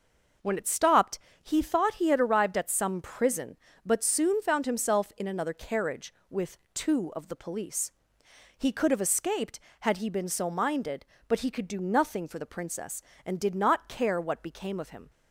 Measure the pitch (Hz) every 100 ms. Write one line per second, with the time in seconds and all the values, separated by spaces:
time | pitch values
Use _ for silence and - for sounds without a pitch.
0 | _ _ _ _ 202 190 - - 320 285
1 | - - - _ - 311 - 330 403 -
2 | 330 277 240 214 202 190 - - 196 185
3 | - - 247 240 123 - _ _ 190 226
4 | - - 330 415 370 302 262 233 - 208
5 | 202 - 196 190 165 160 - 220 175 135
6 | - _ _ 190 180 - _ - - 294
7 | 165 160 156 165 - 196 160 - - _
8 | _ _ _ - - _ 269 - 311 240
9 | 190 - 349 415 226 - - _ 226 185
10 | 220 190 185 - 180 175 247 302 151 139
11 | _ _ _ 226 254 - 190 202 180 240
12 | 311 196 165 185 156 - 170 - - -
13 | _ - - 185 202 185 208 320 - -
14 | 226 175 165 156 160 - 190 196 156 98
15 | 85 _ _